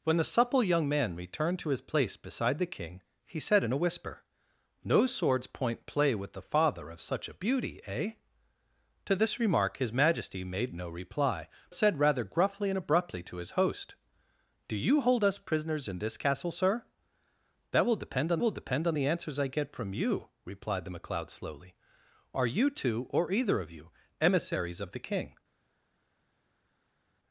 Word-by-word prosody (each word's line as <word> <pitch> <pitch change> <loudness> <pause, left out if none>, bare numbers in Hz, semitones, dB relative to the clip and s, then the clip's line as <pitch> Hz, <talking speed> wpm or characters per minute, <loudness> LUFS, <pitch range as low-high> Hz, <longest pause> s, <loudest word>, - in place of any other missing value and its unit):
When 160 0 +3
the 165 - +4
supple 245 - +4
young 170 -7 +2
man 145 - +1
returned 155 - -2
to 160 - -4
his 135 -3 0
place - - 0
beside 140 - -1
the 180 - +1
king 90 - -10 0.2
he 160 - -7
said 205 +5 +4
in - - -1
a 135 - +2
whisper, 175 +2 -2 0.6
"No - - +5
sword's 130 - +2
point 120 -4 -4
play 145 -4 +2
with 100 -1 -7
the - - -9
father 155 - +1
of 85 0 -13
such 80 - -4
a - - -15
beauty, 245 +6 -1
eh?" 215 +2 -3 0.9
To 195 - +3
this 215 +3 +2
remark 215 -7 +2
his 125 -4 -2
majesty 135 - +2
made 95 +7 -3
no 85 0 -7
reply, 90 - -2 0.3
said 210 -6 +4
rather 145 -4 +4
gruffly 195 - +1
and 195 - 0
abruptly 170 - +1
to 90 0 -10
his 85 - -5
host, - - 0 0.7
"Do 110 - -3
you 285 - +4
hold 245 -4 +3
us 200 0 +3
prisoners 155 - -2
in 90 0 -6
this 110 +1 -1
castle, 140 +5 +1
sir?" 190 +7 +1 0.9
"That - - +4
will 235 -2 +4
depend 145 +2 -2
on 170 - +2
will 230 -2 +3
depend 140 +6 -3
on 165 -2 +2
the 140 -2 +1
answers 155 -2 -1
I 140 - +2
get 145 +2 -4
from 100 -6 -5
you," - - -1 0.2
replied 100 +1 -4
the 95 - -9
MacLeod 85 - -6
slowly. 90 +4 -9 0.6
"Are 130 -2 +2
you 230 - +3
two 125 - -1
or 175 - +1
either 205 - +2
of 85 -2 -10
you, 80 0 -16 0.3
emissaries 85 +2 +2
of 95 -3 -6
the - - -7
king?" - - -5
145 Hz, 180 wpm, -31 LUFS, -, 0.9 s, No